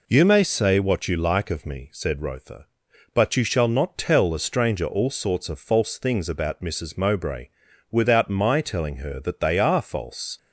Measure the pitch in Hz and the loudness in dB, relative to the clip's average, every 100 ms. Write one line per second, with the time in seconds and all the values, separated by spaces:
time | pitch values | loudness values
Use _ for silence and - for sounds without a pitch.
0 | _ 123 185 208 190 - 101 95 98 90 | _ 4 6 6 4 2 4 4 2 0
1 | - 85 82 95 - 78 76 67 67 - | 0 0 2 0 -2 -6 -6 -10 -12 -6
2 | 85 71 73 65 - - - _ _ _ | -4 -4 -6 -8 -14 -20 -20 _ _ _
3 | _ - 110 - 113 127 120 117 175 - | _ 0 2 2 0 2 2 2 -2 -4
4 | - 151 90 80 - 123 117 95 82 98 | 2 2 2 0 -4 0 0 0 -2 0
5 | 127 - 104 90 - 76 - 113 107 - | -2 -2 -2 -2 -4 -12 0 2 2 -4
6 | 127 117 82 76 76 - 87 - 82 - | -2 -2 -2 -4 -4 -4 -8 -6 -8 -2
7 | 98 101 80 64 60 _ _ _ _ 113 | -2 0 -4 -8 -12 _ _ _ _ 0
8 | 113 113 - 98 107 143 - 92 76 67 | 4 4 2 0 2 0 -2 -4 -4 -6
9 | 71 67 - - 78 90 120 180 - 67 | -8 -6 -6 -2 0 2 2 0 -2 -10
10 | 57 - - - _ | -10 -12 -14 -14 _